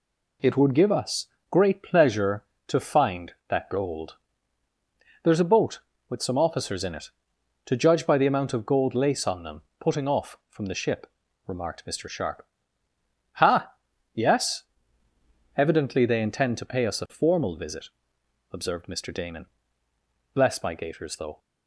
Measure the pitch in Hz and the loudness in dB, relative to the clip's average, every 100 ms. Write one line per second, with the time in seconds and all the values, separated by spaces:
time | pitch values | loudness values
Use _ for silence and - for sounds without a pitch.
0 | _ _ _ _ 131 131 139 131 208 165 | _ _ _ _ 0 4 4 4 4 2
1 | - - - _ _ 165 196 190 - 175 | -2 -8 -8 _ _ 4 4 2 2 6
2 | 143 104 98 104 _ _ - 135 - - | 6 4 0 0 _ _ -2 -2 2 2
3 | 123 90 85 - _ 90 - 95 95 80 | 2 -2 -12 -18 _ -4 -2 -4 -4 -6
4 | 80 - _ _ _ _ _ _ _ _ | -10 -16 _ _ _ _ _ _ _ _
5 | _ _ 165 165 175 220 135 - _ _ | _ _ 2 2 4 4 2 -6 _ _
6 | _ 123 - 127 160 - - 95 92 76 | _ -8 -2 0 0 -2 -6 -6 -6 -8
7 | - _ _ _ _ _ - 123 165 165 | -14 _ _ _ _ _ -4 2 4 4
8 | - 143 139 139 135 123 107 139 131 123 | 2 2 2 0 -2 -6 0 0 0 0
9 | 139 135 - 90 82 78 _ _ 165 156 | 0 0 -4 -6 -10 -16 _ _ -2 -2
10 | 135 143 - - _ - 101 90 - 117 | -2 -4 -4 -20 _ -10 -6 -4 -4 -6
11 | - _ _ _ - 90 85 - - - | -8 _ _ _ -12 -8 -8 -10 -12 -12
12 | - - 82 - - _ _ _ _ _ | -12 -6 -6 -6 -20 _ _ _ _ _
13 | _ _ _ - 175 240 - _ _ _ | _ _ _ 2 4 4 -2 _ _ _
14 | _ - 117 214 - - _ _ _ _ | _ -2 2 2 0 -6 _ _ _ _
15 | _ _ _ _ _ - 147 156 135 135 | _ _ _ _ _ 0 2 2 2 2
16 | 120 113 107 - 131 113 - 127 113 - | 2 2 -2 0 -2 -2 -4 -2 -2 -4
17 | - - 151 180 107 82 78 73 - _ | -10 0 2 2 0 -4 -8 -10 -14 _
18 | _ _ _ _ _ 90 92 87 - 90 | _ _ _ _ _ -8 -6 -6 -8 -10
19 | - 92 87 80 - _ _ _ _ _ | -8 -8 -8 -12 -16 _ _ _ _ _
20 | _ _ _ 135 127 - 92 82 82 - | _ _ _ 2 2 0 -8 -6 -10 -10
21 | 80 - 78 - _ _ | -12 -10 -10 -12 _ _